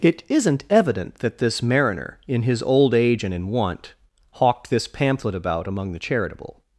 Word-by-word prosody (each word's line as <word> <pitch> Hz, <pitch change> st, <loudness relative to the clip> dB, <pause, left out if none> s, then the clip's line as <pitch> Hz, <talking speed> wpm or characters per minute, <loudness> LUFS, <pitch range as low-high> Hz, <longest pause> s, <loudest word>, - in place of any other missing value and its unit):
It 170 Hz, -1 st, +3 dB
isn't 165 Hz, -, +2 dB
evident 220 Hz, +2 st, +2 dB
that 120 Hz, -3 st, -3 dB
this 120 Hz, -3 st, 0 dB
mariner, 130 Hz, +3 st, 0 dB
in 125 Hz, -4 st, -1 dB
his 120 Hz, -1 st, 0 dB
old 130 Hz, -1 st, +4 dB
age 120 Hz, -1 st, +3 dB
and 95 Hz, -2 st, -4 dB
in 90 Hz, +2 st, -6 dB
want, 105 Hz, -6 st, -3 dB, 0.4 s
hawked 120 Hz, -1 st, +1 dB
this 115 Hz, -3 st, 0 dB
pamphlet 135 Hz, -7 st, -1 dB
about 85 Hz, -1 st, -4 dB
among 95 Hz, -1 st, -6 dB
the 85 Hz, -, -10 dB
charitable. -, -, -5 dB
120 Hz, 175 wpm, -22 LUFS, 105-135 Hz, 0.4 s, old